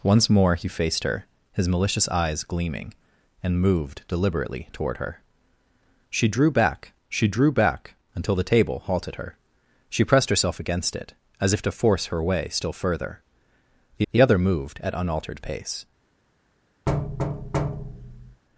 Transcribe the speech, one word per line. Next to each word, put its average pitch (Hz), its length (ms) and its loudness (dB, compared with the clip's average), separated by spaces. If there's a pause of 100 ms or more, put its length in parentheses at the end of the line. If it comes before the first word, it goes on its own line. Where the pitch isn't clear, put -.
Once 104 260 6
more 92 260 6
he 90 120 -8
faced - 360 -2
her, - 240 -4 (260)
his 92 140 0
malicious 92 420 0
eyes 80 340 -2
gleaming, 85 500 -6 (500)
and 90 180 2
moved 85 460 0
deliberately 80 680 -2
toward 67 240 -4
her. - 240 -8 (880)
She - 180 0
drew 127 240 2
back 104 420 0 (140)
she - 180 0
drew 120 260 4
back 98 440 0 (200)
until 95 200 0
the 90 80 0
table 85 420 2
halted - 300 -2
her; - 200 -12 (540)
she - 160 2
pressed 135 240 4
herself 90 320 0
against 87 340 -4
it - 180 -10 (280)
as 101 100 2
if 104 100 0
to 87 100 -2
force 104 340 2
her 80 180 -4
way 87 260 0
still - 220 -6
further. - 480 -4 (760)
The 107 140 0
the 117 100 4
other 107 180 6
moved 90 440 0
at 92 120 -4
unaltered 85 460 -4
pace. - 460 -10 (2750)